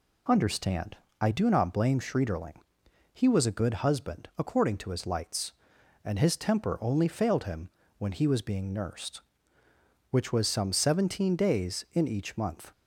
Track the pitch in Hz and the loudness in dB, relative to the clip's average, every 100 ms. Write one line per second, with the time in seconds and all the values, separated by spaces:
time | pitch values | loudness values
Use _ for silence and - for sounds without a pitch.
0 | _ _ - 240 104 - 98 87 - - | _ _ 2 4 2 0 -2 -2 -4 -12
1 | _ _ 110 110 226 175 87 104 120 135 | _ _ 0 2 4 4 2 2 2 2
2 | - 131 127 85 82 - _ _ _ _ | 0 -2 0 -2 -6 -16 _ _ _ _
3 | _ - 254 214 117 101 117 107 139 139 | _ 2 4 4 2 2 0 2 0 0
4 | - 78 - - - 254 175 101 - 87 | -4 -12 -12 -6 -2 2 2 0 -6 -6
5 | 90 85 80 - - _ _ _ _ _ | -4 -4 -4 -8 -8 _ _ _ _ _
6 | 107 98 170 - - 214 98 87 113 143 | -6 0 2 2 0 0 0 -2 0 0
7 | 165 - 233 170 104 80 90 _ _ _ | 0 0 0 0 -2 -8 -10 _ _ _
8 | 104 92 147 127 110 98 95 98 92 - | -6 0 2 2 0 -4 -4 -4 -6 -8
9 | - - _ _ _ _ _ _ _ _ | -14 -14 _ _ _ _ _ _ _ _
10 | _ 131 - 113 107 - 98 - 143 165 | _ -2 0 0 0 0 -2 0 2 2
11 | 190 - 190 175 196 117 90 - - 170 | 0 0 0 2 2 2 0 -6 -4 -2
12 | 143 107 - - 104 85 - _ | 0 -2 -6 -4 -4 -6 -20 _